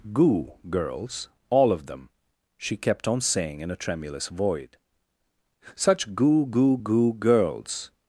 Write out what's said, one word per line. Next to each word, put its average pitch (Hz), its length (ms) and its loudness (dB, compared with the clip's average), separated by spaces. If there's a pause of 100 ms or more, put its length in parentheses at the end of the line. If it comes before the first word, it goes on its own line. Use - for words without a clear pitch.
(120)
"Goo' 113 400 2 (160)
girls, 82 600 -6 (200)
all 127 220 4
of 80 140 -4
them," 67 240 -14 (480)
she - 200 -6
kept - 300 -2
on 123 140 -2
saying 78 380 -4
in 82 120 -8
a 90 40 -6
tremulous 76 540 -8
void; 87 480 -4 (1000)
"such 180 400 0
goo 151 300 4
goo 131 320 2
goo 117 380 2
girls!" 104 800 0 (180)